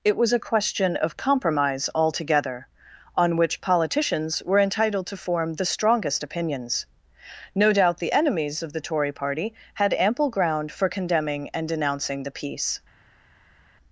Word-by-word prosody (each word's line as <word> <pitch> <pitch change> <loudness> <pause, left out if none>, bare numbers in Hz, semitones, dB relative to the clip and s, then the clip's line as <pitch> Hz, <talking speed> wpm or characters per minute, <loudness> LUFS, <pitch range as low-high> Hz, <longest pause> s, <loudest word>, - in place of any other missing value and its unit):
It 210 -1 +3
was 235 0 +3
a 240 - 0
question 205 -4 +1
of 155 0 -1
compromise 155 - +1
altogether, 155 -5 0 0.5
on 175 -1 +3
which 165 -1 +1
politicians 170 - +1
were 195 +2 +2
entitled 200 -1 +2
to 200 - -7
form 165 -3 -2
the 175 +3 -1
strongest 215 -10 +2
opinions. 140 -8 -3 0.7
No 210 +2 +5
doubt 180 -4 +4
the 170 - -2
enemies 165 - +1
of 155 -3 -8
the 160 - -4
Tory 150 -2 -1
party 145 +10 -4 0.2
had 200 -1 +2
ample 245 +9 +2
ground 155 -7 0
for 190 +1 0
condemning 155 -7 -2
and 160 -1 -4
denouncing 140 -3 -2
the 140 - -6
Peace. 140 +1 -3
165 Hz, 145 wpm, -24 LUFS, 150-200 Hz, 0.7 s, No